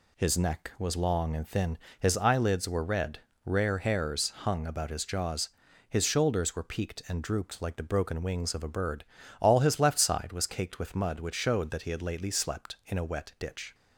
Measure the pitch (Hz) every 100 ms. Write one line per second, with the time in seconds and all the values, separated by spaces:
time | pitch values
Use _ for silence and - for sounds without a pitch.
0 | _ _ 87 87 87 78 - - 90 85
1 | 87 85 80 78 80 101 90 80 - -
2 | 95 87 107 131 110 92 90 87 82 104
3 | 78 - _ _ - 95 104 95 110 104
4 | 76 73 - - 107 87 80 78 76 78
5 | - 95 87 76 - _ _ - _ 107
6 | - 147 156 101 82 - - - 101 -
7 | - 87 80 107 92 - 85 82 78 98
8 | 92 80 90 90 87 87 80 87 87 73
9 | - - - - 104 123 147 - 147 -
10 | - 82 87 87 - - 92 - 85 95
11 | 95 78 82 - 131 113 80 82 - 82
12 | 87 85 98 - - - - - - 92
13 | 82 80 - _ - - - _ _